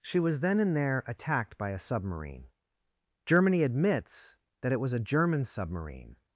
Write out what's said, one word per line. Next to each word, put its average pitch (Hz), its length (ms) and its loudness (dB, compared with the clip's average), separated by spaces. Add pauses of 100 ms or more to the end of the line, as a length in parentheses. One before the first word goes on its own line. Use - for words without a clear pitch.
She - 180 0
was 165 200 2
then 185 200 2
and 190 160 2
there 139 320 2
attacked 123 500 -4
by 101 120 -2
a 98 100 -4
submarine. 78 680 -4 (760)
Germany 180 380 4
admits 139 760 0 (240)
that 127 100 0
it 127 80 0
was 127 140 -2
a 120 60 0
German 147 460 2
submarine. 78 720 -6 (200)